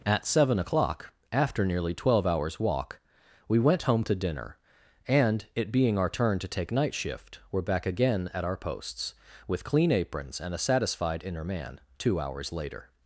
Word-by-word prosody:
At 105 +1 +2
seven 145 -7 +5
o'clock 90 - -1 0.2
(after 135 -4 +2
nearly 90 -2 0
twelve 110 +2 +3
hours' 85 -3 -1
walk) - - -2 0.5
we 115 +2 +4
went 150 +9 +4
home 115 -4 +3
to 105 - +1
dinner, 80 -10 -5 0.5
and, 115 -6 +4
it 115 -2 -1
being 120 -4 +3
our 95 -1 +2
turn 115 -3 +1
to - - -6
take - - -5
night - - +1
shift, - - -6
were 95 -1 -1
back 90 +1 -1
again 95 -1 +1
at 90 -2 -3
our 90 +2 -2
posts, - - -6 0.3
with - - -3
clean 160 +3 +3
aprons 80 - -1
and 90 +3 -7
a 85 - -5
satisfied 85 -11 +1
inner 85 -4 -7
man, 75 -9 -7 0.2
two - - +1
hours 70 +2 -6
later. 75 -4 -8
95 Hz, 180 wpm, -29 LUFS, 85-115 Hz, 0.5 s, seven